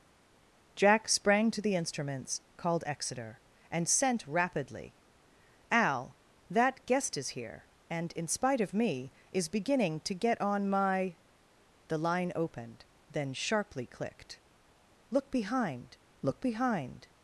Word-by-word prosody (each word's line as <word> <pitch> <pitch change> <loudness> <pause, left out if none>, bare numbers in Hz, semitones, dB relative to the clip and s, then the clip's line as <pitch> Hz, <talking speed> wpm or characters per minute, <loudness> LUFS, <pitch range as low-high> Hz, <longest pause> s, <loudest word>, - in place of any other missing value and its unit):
Jack 210 +2 +7
sprang 205 +2 +5
to 210 - -4
the 210 -2 +1
instruments, 145 -6 -3 0.2
called 170 -1 0
Exeter, 125 -6 -6 0.3
and 165 +2 -1
sent 250 - +4
rapidly, 170 -3 -2 0.8
"Al, - - +3 0.3
that 250 +6 +3
'guest' 260 - +1
is 135 -4 -3
here, 120 -4 -10 0.2
and 165 0 -4
in 165 +1 -6
spite 260 - +2
of 190 -3 -1
me, 145 - -1 0.2
is 185 -3 0
beginning 205 - 0
to 200 - -3
get 230 +3 +1
on 200 0 +1
my" 190 -2 +1 0.7
The 160 - -1
line 175 +3 0
opened, 120 -8 -6 0.2
then 145 -4 -4
sharply 170 - -2
clicked: - - -12 0.7
"Look 275 +2 0
behind! 220 - -2 0.2
Look 135 -1 -2
behind!" 230 - -2
185 Hz, 125 wpm, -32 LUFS, 150-220 Hz, 0.8 s, Jack